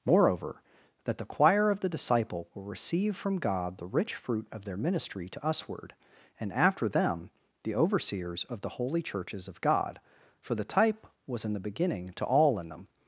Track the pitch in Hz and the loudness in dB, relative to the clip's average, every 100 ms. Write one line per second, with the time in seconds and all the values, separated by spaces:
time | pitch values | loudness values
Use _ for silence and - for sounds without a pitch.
0 | - 180 151 90 78 - _ _ _ _ | 6 6 6 2 -4 -10 _ _ _ _
1 | - - 104 - 151 202 208 202 185 165 | -6 -4 -6 4 6 6 2 2 -2 -2
2 | - 120 113 85 85 - 98 101 - 175 | 2 2 2 -4 -6 -10 -8 -2 0 0
3 | 208 190 196 196 117 95 90 92 90 123 | 0 -2 -4 -2 0 0 -2 -6 -2 -2
4 | 214 - - 110 110 110 101 92 143 190 | -2 -6 -2 -2 -2 -10 -6 -2 0 -2
5 | - 98 90 - 151 160 - 92 - - | -4 -8 -8 -4 -2 -2 -4 -10 -10 -18
6 | _ - _ _ 104 113 170 185 110 156 | _ -20 _ _ -4 2 2 4 0 2
7 | 175 85 87 _ _ _ 110 104 180 208 | 2 0 -6 _ _ _ -4 2 2 2
8 | - 98 87 87 - 110 98 - 123 170 | 0 -2 -4 -6 -8 -6 -8 -4 -2 -2
9 | - 101 87 101 90 - 147 127 - - | -2 -6 -6 -8 -8 -2 2 2 0 -6
10 | _ _ _ _ - 110 101 - 226 214 | _ _ _ _ -4 -2 2 4 4 0
11 | - _ - 120 110 104 104 104 180 101 | -12 _ -6 -4 -2 -2 -4 -2 -2 -2
12 | 92 - - 135 156 104 82 104 98 _ | -6 -6 2 4 4 2 -4 -12 -16 _